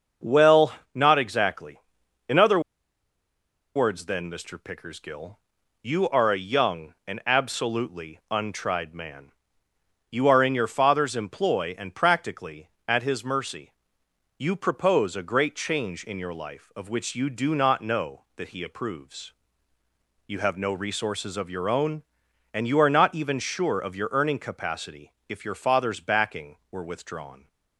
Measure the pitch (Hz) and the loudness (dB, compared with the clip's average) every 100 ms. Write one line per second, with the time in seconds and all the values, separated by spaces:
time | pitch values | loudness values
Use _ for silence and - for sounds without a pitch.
0 | _ _ - 143 156 156 156 - _ 127 | _ _ 2 8 10 10 6 0 _ 2
1 | 147 151 110 113 98 - 78 69 _ _ | 4 4 2 2 2 0 -16 -18 _ _
2 | _ _ - 147 214 190 - _ _ _ | _ _ 0 6 6 4 0 _ _ _
3 | _ _ _ _ _ _ _ 139 117 90 | _ _ _ _ _ _ _ 0 0 0
4 | 87 92 87 85 - 85 - 90 85 80 | -6 -6 -6 -10 -12 -14 -12 -12 -12 -14
5 | - 73 85 104 _ _ _ _ 113 165 | -12 -12 -14 -18 _ _ _ _ -4 0
6 | 190 135 110 98 95 135 117 85 78 _ | 2 4 4 2 0 2 2 0 -12 _
7 | - 107 - 131 131 - 120 117 120 87 | -10 -8 0 0 0 -4 -2 -2 -4 -8
8 | 80 78 _ 110 107 95 104 87 80 85 | -12 -16 _ -4 -4 -6 -4 -4 -6 -12
9 | 82 69 71 _ _ _ _ _ _ _ | -14 -14 -20 _ _ _ _ _ _ _
10 | _ 113 139 131 131 131 113 - 135 143 | _ 2 4 6 4 0 -2 4 4 4
11 | 143 120 104 - 196 110 85 90 95 - | 0 -4 -6 -2 0 0 -2 -8 -12 0
12 | 175 170 113 - 87 76 80 _ - 120 | 2 2 -2 -10 -14 -14 -20 _ -2 0
13 | 131 127 123 135 - 80 - _ _ _ | 0 -4 -2 -4 -4 -12 -16 _ _ _
14 | _ _ _ _ 139 196 - - 185 175 | _ _ _ _ -4 -2 -2 0 2 4
15 | 101 95 85 123 151 - - 156 107 85 | 2 -4 0 0 0 -2 -4 -4 -4 -8
16 | - 95 90 82 76 71 _ - 98 117 | -10 -8 -8 -8 -12 -14 _ -16 -6 -6
17 | - 123 139 120 139 156 135 131 110 113 | -4 -4 -4 -2 -2 2 2 2 0 -2
18 | 78 69 _ - 92 92 82 - 120 82 | -2 -10 _ -14 -12 -8 -10 -8 -8 -8
19 | 67 - - _ _ _ _ _ _ _ | -14 -18 -18 _ _ _ _ _ _ _
20 | _ _ - 98 101 90 98 95 101 - | _ _ -10 -2 -2 0 -4 -4 -6 -4
21 | 107 101 104 92 90 90 92 127 151 156 | -4 -6 -6 -8 -8 -4 -2 0 -2 -6
22 | _ _ _ _ _ 107 117 143 147 147 | _ _ _ _ _ -6 0 4 6 6
23 | 180 160 143 131 - - 175 98 98 92 | 4 2 -4 -4 -4 -4 -2 -2 -4 -6
24 | 107 135 147 139 - 92 87 80 - 73 | -4 0 0 -2 -8 -8 -8 -8 -10 -16
25 | 73 _ _ 101 107 98 127 131 123 95 | -20 _ _ -10 -10 -4 2 2 2 -6
26 | - 107 107 82 73 71 _ 95 85 85 | 0 2 2 -4 -14 -20 _ -12 -8 -10
27 | - 82 71 65 69 _ _ | -10 -12 -12 -18 _ _ _